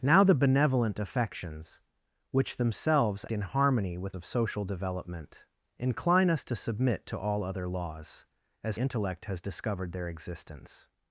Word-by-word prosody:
Now 165 +9 +9
the 195 -1 +8
benevolent 130 - +4
affections, 95 -8 -4 0.5
which 135 0 +1
themselves 120 -2 +2
in 105 -2 -1
harmony 115 -6 +2
with 95 +1 -6
of 90 - -9
social 110 -4 -1
development, 90 -4 -6 0.3
incline 175 +9 +4
us 160 - +2
to 120 - -3
submit 115 0 0
to - - -4
all 105 +1 -1
other 90 -1 -4
laws, 85 -4 -6 0.4
as 110 -1 -1
intellect 105 -8 -2
has 95 -3 -4
discovered 95 -1 -4
their 90 -2 -4
existence. 80 -3 -9
105 Hz, 140 wpm, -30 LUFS, 90-125 Hz, 0.5 s, Now